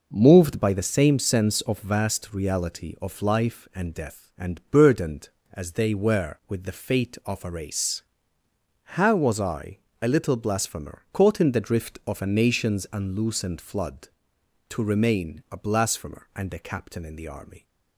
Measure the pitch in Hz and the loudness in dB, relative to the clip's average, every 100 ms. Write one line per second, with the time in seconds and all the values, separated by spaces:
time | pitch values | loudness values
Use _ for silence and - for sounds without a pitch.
0 | _ 98 123 180 151 101 101 98 95 - | _ 6 10 10 8 0 0 0 -2 2
1 | 147 139 - 117 104 - - 104 98 104 | 4 4 2 2 2 0 -4 -6 -2 0
2 | 107 - - 101 95 95 87 - 82 82 | 0 -4 -8 -4 -2 -2 -4 -8 -14 -10
3 | 95 - 101 110 117 - - 95 87 82 | -12 -4 0 2 0 -4 -16 -8 -8 -8
4 | 76 - _ - 92 85 _ 143 151 117 | -12 -14 _ -10 -8 -8 _ 6 6 6
5 | 82 73 - _ _ - 87 98 110 101 | -4 -8 -14 _ _ -12 -8 -2 -2 0
6 | 107 107 82 - _ 95 95 - - 131 | 0 0 -2 -12 _ -10 -8 -12 -2 -2
7 | 117 - - 98 90 87 73 - - - | -2 -10 -10 -10 -8 -10 -8 -6 -6 -6
8 | _ _ _ _ _ _ _ _ - - | _ _ _ _ _ _ _ _ -10 0
9 | 208 208 135 107 95 76 85 92 _ _ | 2 4 2 2 -2 -4 -10 -18 _ _
10 | 120 151 160 120 113 98 - 85 71 - | 0 0 0 -2 0 -2 -4 -8 -12 -16
11 | _ - 202 - 160 117 101 117 - - | _ 4 4 6 2 2 0 -2 -2 -12
12 | - 101 95 104 120 117 113 101 - 104 | -8 -6 -2 2 2 2 -2 -2 -4 -6
13 | 98 95 113 110 95 85 - 101 82 67 | -6 -4 -4 -4 -6 -8 -8 -6 -6 -10
14 | - _ _ _ _ _ _ - 104 104 | -20 _ _ _ _ _ _ -4 0 2
15 | 117 104 80 80 _ - 104 107 113 - | 2 2 -2 -10 _ -10 -2 0 0 -2
16 | - - _ - 95 85 - 95 - 90 | -8 -16 _ -10 -8 -8 -10 -12 -10 -14
17 | 82 78 80 71 - - _ _ _ | -12 -12 -12 -14 -18 -20 _ _ _